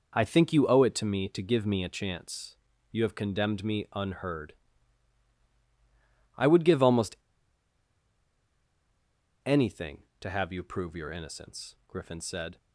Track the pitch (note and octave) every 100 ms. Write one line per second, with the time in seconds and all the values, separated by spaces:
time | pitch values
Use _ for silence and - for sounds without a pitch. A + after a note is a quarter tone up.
0 | _ A#2 A2 E3 E3 D#3 B2 B2+ B2 -
1 | G#2+ G2 F#2+ - F#2+ A#2+ G#2 G2 F2+ -
2 | G2 F2 - - - _ _ _ _ A2
3 | A2 - G#2 F#2+ G#2 G#2 G#2+ G#2+ - G2+
4 | G2 F2+ F#2 D#2+ D2+ _ _ _ _ _
5 | _ _ _ _ _ _ _ _ _ _
6 | _ _ _ - C3+ E3+ D#3+ D3+ B2+ A#2+
7 | G#2+ - _ _ _ _ _ _ _ _
8 | _ _ _ _ _ _ _ _ _ _
9 | _ _ _ _ - C#3+ A2+ - D#2+ C#2+
10 | _ _ G2 G2 F2+ F2+ F2 G2 F2 E2+
11 | D2+ E2+ D#2 - - - - _ _ F#2+
12 | - E2+ - F2+ E2 F2+ _